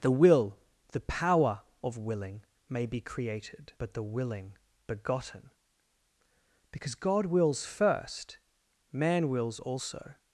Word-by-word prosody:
The 130 - +4
will, 130 - +8 0.3
the - - -4
power 160 - +3 0.2
of 125 -2 -4
willing, 105 -2 -7 0.2
may 120 -2 -3
be 120 0 -5
created, 115 +6 -8
but 120 - -8
the 115 - -5
willing 105 -4 -6 0.3
begotten. 120 +3 -5 1.2
Because 140 -5 -7
God 195 - +1
wills 165 -7 +3
first, 210 - 0 0.5
man 160 +3 +2
wills 115 -3 -2
also. 130 0 -7
125 Hz, 115 wpm, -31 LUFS, 110-155 Hz, 1.2 s, will